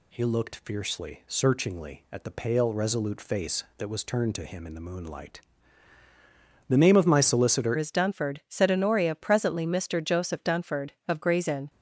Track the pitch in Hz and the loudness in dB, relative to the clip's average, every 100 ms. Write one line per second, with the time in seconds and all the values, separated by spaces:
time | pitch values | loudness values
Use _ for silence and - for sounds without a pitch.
0 | _ - 120 113 113 - - 104 98 - | _ -2 0 0 -2 -10 -8 -6 -6 -8
1 | 80 - _ - 135 127 110 87 76 67 | -10 -12 _ 0 2 2 -2 -6 -10 -14
2 | _ 87 - - 113 120 120 107 107 120 | _ -14 -12 -8 -2 2 2 0 0 0
3 | 107 101 - 104 80 - - _ 104 110 | -2 -6 -4 -4 -4 -8 -10 _ -8 -8
4 | - 123 117 104 80 90 82 80 87 92 | -4 -2 -2 -4 -10 -10 -10 -12 -10 -10
5 | 80 71 71 - _ _ _ _ _ - | -10 -12 -14 -20 _ _ _ _ _ -20
6 | _ _ _ _ _ _ _ 131 170 202 | _ _ _ _ _ _ _ 6 8 8
7 | 175 143 135 120 123 - 113 131 151 185 | 6 4 4 4 2 2 0 -2 -2 -2
8 | 190 - 147 143 _ - 190 190 196 220 | -2 -2 -6 -6 _ 0 2 2 2 2
9 | 170 156 - 208 190 165 165 180 - 170 | 0 -2 2 2 2 -2 -2 -2 -2 -4
10 | 156 170 180 156 - 170 - 143 143 _ | 0 -2 0 -4 -2 -2 -2 -6 -6 _
11 | - 165 175 170 170 139 143 _ | -6 -2 2 0 0 -4 -6 _